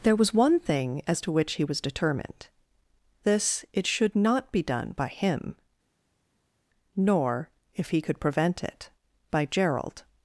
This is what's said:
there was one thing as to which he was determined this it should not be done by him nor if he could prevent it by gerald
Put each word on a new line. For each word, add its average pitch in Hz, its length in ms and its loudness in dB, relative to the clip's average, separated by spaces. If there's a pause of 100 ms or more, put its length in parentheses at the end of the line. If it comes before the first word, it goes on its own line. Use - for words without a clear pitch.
there 220 120 6
was 214 180 2
one 285 260 4
thing 135 480 -2
as 170 140 -2
to - 100 -6
which 156 220 0
he 151 120 0
was 143 180 -2
determined - 640 -4 (760)
this - 500 0
it 190 120 0
should - 300 0
not 233 380 2
be 180 100 0
done - 320 -4
by 139 140 -4
him - 480 -2 (1400)
nor 156 560 2 (240)
if - 160 -6
he 160 100 2
could - 180 -4
prevent 156 460 0
it - 260 -12 (400)
by 151 140 0
gerald - 600 -2 (180)